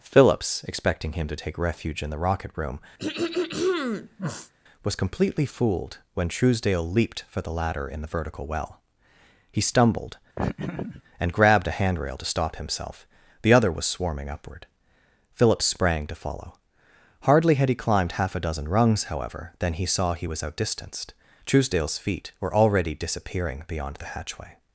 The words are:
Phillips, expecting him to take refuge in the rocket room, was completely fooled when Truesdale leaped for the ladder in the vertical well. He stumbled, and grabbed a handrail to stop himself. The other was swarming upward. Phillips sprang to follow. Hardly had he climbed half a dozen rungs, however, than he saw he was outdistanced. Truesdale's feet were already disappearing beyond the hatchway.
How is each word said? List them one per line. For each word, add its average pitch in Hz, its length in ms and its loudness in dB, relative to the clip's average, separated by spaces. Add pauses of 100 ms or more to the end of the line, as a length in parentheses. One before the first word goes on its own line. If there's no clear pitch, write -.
Phillips, - 640 6
expecting - 460 -2
him 80 140 -2
to 78 100 -6
take - 220 -8
refuge 85 440 -4
in 76 80 -6
the 76 80 -6
rocket 92 380 -2
room, 71 240 -6 (2000)
was 101 140 -2
completely 156 480 0
fooled - 540 -2 (160)
when 90 120 0
Truesdale 101 600 2
leaped 110 420 0
for - 120 -6
the 82 120 -8
ladder 82 340 -4
in 71 140 -8
the 76 60 -8
vertical 76 400 -6
well. 76 340 -6 (680)
He 110 100 -2
stumbled, - 560 2 (1040)
and 90 120 0
grabbed 107 360 6
a 76 100 -4
handrail 76 400 -2
to - 80 -12
stop 80 300 -2
himself. - 500 -10 (380)
The 110 100 8
other 113 160 6
was 82 160 -4
swarming 76 420 -4
upward. - 380 -12 (680)
Phillips - 340 4
sprang 80 420 0
to 78 80 -10
follow. - 400 -12 (680)
Hardly 160 320 6
had 135 140 4
he 123 80 2
climbed 98 380 2
half 95 200 0
a 90 60 -4
dozen 78 280 -4
rungs, 110 360 4
however, 67 560 -8
than 87 140 0
he 87 120 -2
saw 90 280 0
he 87 120 -6
was 80 200 -6
outdistanced. - 680 -8 (340)
Truesdale's 92 520 2
feet - 420 -6
were 92 140 -4
already 101 400 4
disappearing 80 720 -6
beyond 71 300 -6
the - 160 -14
hatchway. - 440 -12 (200)